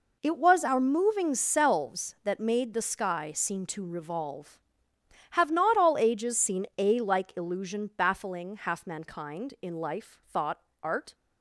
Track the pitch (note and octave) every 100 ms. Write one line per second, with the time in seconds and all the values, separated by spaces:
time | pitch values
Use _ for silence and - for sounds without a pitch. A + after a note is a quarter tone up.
0 | _ _ C#4+ C#4 E4 F4+ D4 C4 C4 D4
1 | G4+ G#4 E4+ B3+ - D4+ D4 F3 B2+ F#3+
2 | - - G3+ G3 A3 A#3+ B3 A3 - -
3 | G3+ E3 D#3 D3+ - G3 F3+ G#3 F3+ F3
4 | D#3+ E3+ D3 C#3 D3+ - _ _ _ _
5 | _ - _ - D#4+ E4 G4+ A4 F4 D4
6 | A3+ A3 A#3+ A#3 - F#3 G3+ - G3+ A#3+
7 | G#3 F#3+ F#3+ - F3 F3+ F#3+ G#3 G#3 -
8 | F3+ F#3+ G3 F3 F3+ G#3 - E3+ - D#3
9 | D#3+ - D3 D#3+ C4+ - F3+ E3+ D#3+ F3
10 | - - _ F3+ D3+ - _ _ D#3 G#3+
11 | - _ _ _